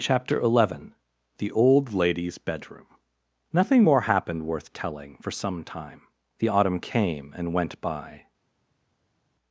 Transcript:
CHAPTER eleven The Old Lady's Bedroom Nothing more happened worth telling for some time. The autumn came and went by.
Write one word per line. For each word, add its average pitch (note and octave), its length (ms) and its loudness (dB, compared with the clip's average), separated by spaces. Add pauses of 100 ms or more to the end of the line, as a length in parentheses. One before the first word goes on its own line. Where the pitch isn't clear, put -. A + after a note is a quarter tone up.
CHAPTER C3 380 0
eleven A#2 560 0 (420)
The G#2 140 -4
Old C3 420 4
Lady's F2 460 0
Bedroom - 480 -8 (640)
Nothing A3 300 4
more C#3+ 260 6
happened E2+ 380 -2
worth D#2+ 260 -6
telling D2 500 -10
for - 80 -8
some F#2 320 -6
time. D2+ 420 -14 (340)
The A2 100 0
autumn G2 320 2
came D#2 560 -2
and E2+ 180 -4
went E2+ 280 -2
by. D2 460 -8 (1200)